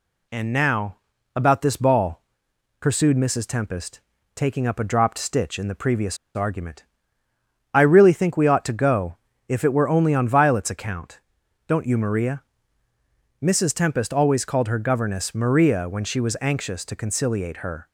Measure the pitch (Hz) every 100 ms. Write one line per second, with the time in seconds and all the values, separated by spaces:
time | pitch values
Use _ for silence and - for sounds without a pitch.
0 | _ _ _ 117 113 127 147 117 104 -
1 | _ _ _ 127 135 135 147 - 131 127
2 | 90 82 _ _ _ _ _ _ 147 -
3 | 151 131 131 120 110 123 104 87 - -
4 | _ _ _ - 139 135 123 117 104 117
5 | 113 - - 135 104 - 101 95 135 117
6 | 101 - _ 104 101 92 85 76 _ _
7 | _ _ _ _ _ _ _ 135 147 185
8 | 196 165 180 160 151 139 - 110 139 117
9 | 87 - _ _ - 127 151 139 139 165
10 | 160 139 120 135 147 117 - 98 113 90
11 | - - _ _ _ _ - 156 123 120
12 | 104 110 120 139 _ _ _ _ _ _
13 | _ _ _ _ 160 190 180 - 170 131
14 | 110 135 147 135 - 135 113 117 113 127
15 | 113 95 - 110 120 143 165 98 87 101
16 | 104 131 117 - 135 139 - 90 - -
17 | 110 - 131 110 87 78 95 80 -